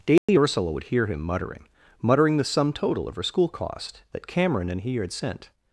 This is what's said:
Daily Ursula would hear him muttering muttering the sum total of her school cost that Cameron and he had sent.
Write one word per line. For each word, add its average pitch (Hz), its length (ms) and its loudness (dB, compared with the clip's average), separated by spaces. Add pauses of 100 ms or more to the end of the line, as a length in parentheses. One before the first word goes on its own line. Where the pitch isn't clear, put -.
Daily 175 280 6
Ursula 131 380 2
would 71 140 -6
hear 120 220 0
him 90 120 -4
muttering 87 460 -4 (360)
muttering 147 360 4
the 135 80 0
sum 147 260 2
total 156 380 -4
of - 80 -10
her 90 60 -6
school 175 260 0
cost - 540 -10 (100)
that - 120 -8
Cameron 175 440 0
and 90 100 -4
he 123 160 -6
had 98 160 -4
sent. - 380 -8 (240)